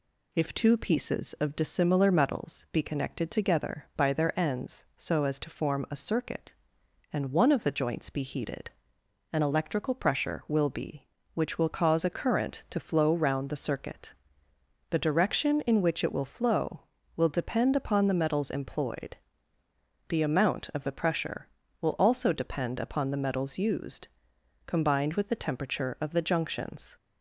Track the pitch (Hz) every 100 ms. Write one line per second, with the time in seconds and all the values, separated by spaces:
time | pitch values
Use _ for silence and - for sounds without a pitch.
0 | _ _ _ - 160 - 220 233 - 160
1 | - - - - 147 147 156 - 175 185
2 | 196 175 139 - - - - 165 - 147
3 | 139 - 170 - 196 160 - 147 - -
4 | 139 139 160 - 165 127 131 - - _
5 | - 160 143 135 - - 151 139 - 147
6 | - 233 - - - _ _ _ _ _
7 | _ 151 139 143 254 277 - - 120 -
8 | - - 131 139 113 - - _ _ _
9 | _ _ _ 160 147 151 - 208 - 247
10 | 151 135 - 80 - 151 147 135 - 147
11 | _ _ _ - 156 - 160 - 165 160
12 | 180 - - 160 107 - - - - 160
13 | 151 165 147 135 139 147 - 139 - -
14 | - - _ _ _ _ _ _ _ 165
15 | 156 147 196 - 294 294 240 220 175 -
16 | - 143 139 - 240 175 135 - _ _
17 | _ - 165 170 - 220 254 269 - 202
18 | 202 180 160 147 143 139 135 - 127 -
19 | - - _ _ _ _ _ _ _ _
20 | _ 160 151 160 208 120 - 143 143 -
21 | 165 156 - - - _ _ _ 160 -
22 | 190 247 214 156 - - 123 127 - 156
23 | 135 139 135 131 135 - 214 175 - -
24 | - _ _ _ _ _ - 170 151 139
25 | 143 170 202 226 - 131 135 - 131 -
26 | 151 170 160 170 156 - - - - -
27 | _ _